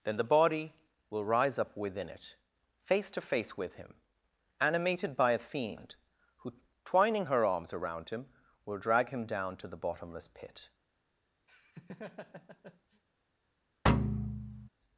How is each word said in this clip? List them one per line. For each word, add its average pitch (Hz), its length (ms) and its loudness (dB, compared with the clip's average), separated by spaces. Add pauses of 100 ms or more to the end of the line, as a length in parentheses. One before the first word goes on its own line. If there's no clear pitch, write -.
Then 107 140 -2
the 117 160 4
body 156 400 4 (380)
will 107 220 0
rise 123 260 4
up - 180 -2
within 95 320 -4
it, - 260 -16 (480)
face 196 280 0
to 175 100 -6
face 117 340 -4
with 90 200 -6
him, - 200 -16 (640)
animated 170 560 0
by 123 160 6
a 117 60 2
fiend, - 560 -8 (420)
who, - 160 -10 (320)
twining 208 400 4
her 127 200 4
arms 87 280 0
around 85 360 -4
him, 120 200 -8 (360)
will 104 120 -6
drag 117 320 2
him 123 160 -4
down 95 320 -4
to - 100 -12
the 87 100 -10
bottomless 85 520 -6
pit." - 400 -18 (4000)